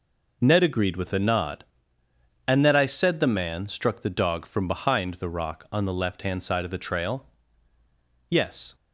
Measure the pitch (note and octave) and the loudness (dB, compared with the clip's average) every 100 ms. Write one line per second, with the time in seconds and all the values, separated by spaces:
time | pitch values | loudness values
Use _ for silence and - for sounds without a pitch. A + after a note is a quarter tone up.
0 | _ _ _ _ B2 E3+ F3 B2+ G2+ F2+ | _ _ _ _ 4 6 4 2 0 0
1 | F2+ G2 G2+ A2+ D2+ D2 - _ _ _ | -2 0 2 0 -2 -8 -16 _ _ _
2 | _ _ _ _ - C3+ D3 C#3+ C3+ - | _ _ _ _ 2 4 6 4 2 0
3 | F#3 D#3+ D3 G#2 E2+ E2+ G2+ - A#2+ - | 0 2 0 2 -2 -4 -8 -2 -2 -2
4 | G#2+ F#2 F2+ E2+ - G#2+ F2+ F2+ - B2 | -4 0 0 -2 -4 -4 -2 -2 0 0
5 | F2+ E2+ F2+ E2+ D#2+ D#2 - G#2 G2 F2+ | -2 -6 -6 -4 -6 -8 -6 -4 -2 -2
6 | F2+ - G2 F#2 - F2+ F2 F2+ - F2 | -4 -4 -6 -4 -2 -4 -2 -8 -4 -4
7 | F2 C3 - _ _ _ _ _ _ _ | -2 -6 -10 _ _ _ _ _ _ _
8 | _ _ _ E3 G#2+ - - - _ | _ _ _ -2 -2 -8 -14 -16 _